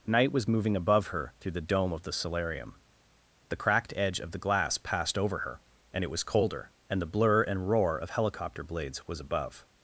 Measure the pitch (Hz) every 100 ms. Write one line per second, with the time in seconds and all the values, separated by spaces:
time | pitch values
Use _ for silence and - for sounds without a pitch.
0 | - 117 135 139 104 113 107 101 87 104
1 | - 85 67 _ 95 87 80 95 92 80
2 | 85 - 85 85 85 73 - - _ _
3 | _ _ _ _ _ - - 107 - -
4 | 98 87 82 87 98 98 80 - - 90
5 | 82 101 101 87 67 62 _ _ _ -
6 | 85 80 - 107 - 71 - _ _ 98
7 | 82 104 110 107 110 98 92 113 90 80
8 | 82 - 107 - 85 - 76 82 71 65
9 | - 82 69 80 67 - - _